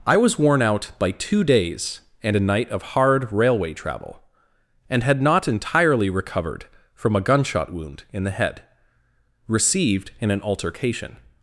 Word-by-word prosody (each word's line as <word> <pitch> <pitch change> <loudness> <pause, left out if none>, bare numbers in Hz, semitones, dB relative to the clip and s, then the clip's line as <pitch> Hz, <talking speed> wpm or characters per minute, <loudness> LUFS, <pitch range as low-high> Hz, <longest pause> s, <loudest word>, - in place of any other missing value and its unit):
I - - +5
was 230 -3 +3
worn 145 -4 +4
out 105 -2 0
by 90 - 0
two 210 - -1
days 95 - +1 0.2
and 105 -1 0
a 100 -2 +2
night 100 +4 0
of 100 -2 -8
hard 130 -3 +3
railway 110 -6 +2
travel - - -10 0.7
and 125 -2 0
had 140 0 +2
not 155 +4 +3
entirely 125 - +2
recovered 95 0 -5 0.3
from 110 -3 0
a - - 0
gunshot 135 - +1
wound 80 -4 -12
in 95 -2 -5
the 100 - -2
head, - - -3 0.8
received 110 - +2
in 105 -3 0
an 100 0 -1
altercation. 105 +4 -5
110 Hz, 160 wpm, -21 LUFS, 100-135 Hz, 0.8 s, I